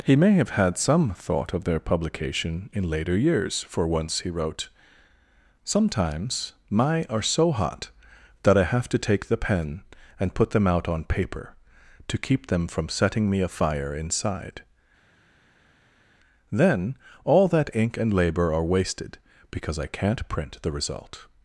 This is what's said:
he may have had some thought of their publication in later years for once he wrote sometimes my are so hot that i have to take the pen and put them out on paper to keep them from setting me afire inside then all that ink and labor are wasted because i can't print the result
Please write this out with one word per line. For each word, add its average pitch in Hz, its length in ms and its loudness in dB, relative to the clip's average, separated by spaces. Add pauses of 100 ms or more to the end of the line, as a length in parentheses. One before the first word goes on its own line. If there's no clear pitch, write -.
he 139 120 6
may 180 180 6
have 160 180 4
had 90 280 2
some 139 340 2
thought - 400 -4
of 87 100 -4
their 82 160 0
publication 82 920 -4
in 92 160 -2
later 78 260 0
years 127 460 0
for - 240 -2
once 80 360 -2
he 90 100 -6
wrote 80 380 -6 (920)
sometimes 101 920 -2 (180)
my 151 340 0
are 110 160 -4
so 165 300 2
hot 110 400 -4 (500)
that 98 160 6
i 95 60 6
have 120 260 0
to - 80 0
take 104 300 0
the 113 100 0
pen 85 460 -2 (360)
and 92 140 -2
put - 180 2
them 104 140 4
out 87 220 2
on 80 180 -4
paper - 500 -4 (520)
to - 100 -4
keep - 300 -2
them 85 200 0
from 80 220 -4
setting 107 400 0
me 98 120 0
afire 76 520 -2
inside 82 720 -6 (1900)
then 120 440 2 (280)
all 180 240 4
that 160 280 0
ink 113 220 0
and 110 160 0
labor 87 400 2
are 82 180 0
wasted - 460 -2 (320)
because 85 300 -6
i 67 80 -6
can't - 400 -2
print - 340 -6
the 82 100 -2
result - 540 -10 (200)